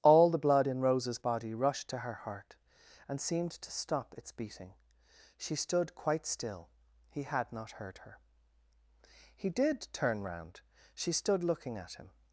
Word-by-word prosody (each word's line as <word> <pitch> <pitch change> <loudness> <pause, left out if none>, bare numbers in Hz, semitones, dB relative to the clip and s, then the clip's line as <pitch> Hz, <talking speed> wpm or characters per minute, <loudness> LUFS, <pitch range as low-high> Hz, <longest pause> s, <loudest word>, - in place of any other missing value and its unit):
All 160 +3 +12
the 165 -1 +1
blood 140 -2 +6
in 130 -1 -1
Rose's 130 -2 +2
body 115 -2 -2
rushed 135 +4 +1
to 130 - -4
her 120 -1 -5
heart 105 -2 -11 0.5
and 140 0 -4
seemed 170 +2 -1
to - - -11
stop - - -3
its - - -12
beating. 105 -5 -11 0.6
She 155 - -4
stood 175 +4 +1
quite 155 0 0
still. 100 - -4 0.4
He 145 - -6
had 140 -1 -2
not 110 -1 -9
heard 95 -3 -12
her. - - -19 1.2
He 195 - -3
did 265 - +1
turn 110 -3 +1
round. 85 -3 -9 0.3
She 170 - -1
stood 190 +3 +2
looking 150 -9 -1
at 90 -4 -10
him. - - -18
130 Hz, 165 wpm, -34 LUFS, 110-160 Hz, 1.2 s, All